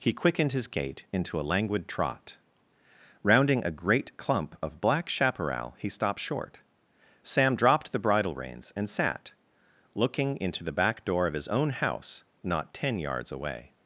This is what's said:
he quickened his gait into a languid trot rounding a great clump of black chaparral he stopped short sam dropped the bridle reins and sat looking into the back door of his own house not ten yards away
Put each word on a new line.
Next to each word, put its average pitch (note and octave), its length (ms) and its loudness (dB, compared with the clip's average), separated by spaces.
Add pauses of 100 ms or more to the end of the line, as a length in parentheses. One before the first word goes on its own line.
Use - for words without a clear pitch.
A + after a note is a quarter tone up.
he A#2 120 2
quickened E3+ 380 2
his B2+ 160 -2
gait - 460 -6
into F2 260 0
a D2 60 0
languid F#2+ 420 0
trot - 520 -4 (800)
rounding B2+ 420 6
a F2 60 0
great F2+ 480 0
clump G2 420 -2
of D#2 220 -6
black C#3+ 260 2
chaparral C2+ 680 -2
he G#2 120 -6
stopped G2+ 300 -2
short - 420 -6 (600)
sam C3 340 4
dropped C3 360 4
the A#2 80 -2
bridle G2+ 340 2
reins B1+ 420 -10
and G#2 140 -2
sat - 440 -4 (600)
looking C3+ 440 0
into F2+ 260 -4
the E2 80 -2
back F#2 340 0
door F2+ 220 2
of D2+ 80 -2
his D2 140 -4
own C#3+ 200 0
house - 540 -4 (180)
not E2 320 -2
ten C3 240 -2
yards C2+ 340 -4
away C2+ 420 -8 (120)